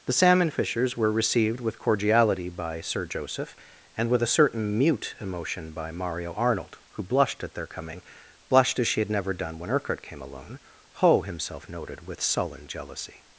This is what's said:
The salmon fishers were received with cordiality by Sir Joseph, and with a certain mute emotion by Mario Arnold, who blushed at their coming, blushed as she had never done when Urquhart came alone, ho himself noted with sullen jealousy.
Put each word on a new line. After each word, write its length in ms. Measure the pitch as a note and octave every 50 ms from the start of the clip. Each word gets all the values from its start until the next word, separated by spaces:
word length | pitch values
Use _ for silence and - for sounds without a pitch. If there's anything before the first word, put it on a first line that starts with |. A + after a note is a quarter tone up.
| _
The 80 | - B2+
salmon 360 | - F#3 F3+ F3+ F#3 F3
fishers 480 | D#3+ - - C3 - - A#2 B2 B2 -
were 160 | A#2+ A2 G#2+
received 480 | G#2+ A2 A2 - - A#2 A2 G#2+ A2+ A#2
with 180 | A#2+ A2+ -
cordiality 720 | - - A#2+ A2 G2+ G#2 G#2 A2 A#2 A#2 G#2+ G2 F#2+ F2
by 320 | F2+ F2 F2 E2+ E2 D#2+ E2
Sir 240 | - - - G#2 F2
Joseph, 500 | D#2+ - D#2+ D2+ C#2+ - - C#3+ - - - - - - - - - _
and 120 | - A#2 A2+
with 120 | B2 A2+
a 100 | A#2 A2+
certain 460 | - - D3+ - - A2+ G#2+ G#2 G#2
mute 360 | A2 C3+ E3 - - - - - -
emotion 520 | A2+ F#2+ F#2 F2 E2 - - F#2 E2 D#2+
by 200 | D#2+ E2+ D#2+ D#2+
Mario 400 | E2 F2 F2+ F2+ E2 F2 E2+ E2+ -
Arnold, 440 | G#2 A#2 B2 A2+ F#2 - - - - - _
who 100 | - -
blushed 420 | F#2 F#2+ B2 C3+ C#3 - - - -
at 100 | E2+ -
their 120 | F2+ E2
coming, 360 | - - F2 E2 D#2+ E2 F#2 - - - - - - - _ -
blushed 320 | - C3 C3 B2+ - - -
as 80 | A#2+
she 140 | - - -
had 80 | G#2+ G2
never 240 | G#2+ G2+ F#2 F#2+ F#2
done 240 | F2 F2+ E2 E2
when 120 | E2 F2 F#2+
Urquhart 320 | B2 - - - F2 -
came 200 | - - D#2+ C#2+
alone, 360 | C2+ C#2 C#2 C2+ C2+ E2 A#2+ - - - - - - _ -
ho 260 | - - F3 C#3+ G2+
himself 480 | E2+ F#2 E2+ E2 - - D#2 D2+ -
noted 400 | - E2 E2+ D#2 - - - D#2+
with 140 | F2+ F2 -
sullen 440 | - - - - F#2+ D#2+ C#2+ C#2 D2
jealousy. 580 | C#2+ - D#2+ C#2+ C#2+ C2 - - - - - - - -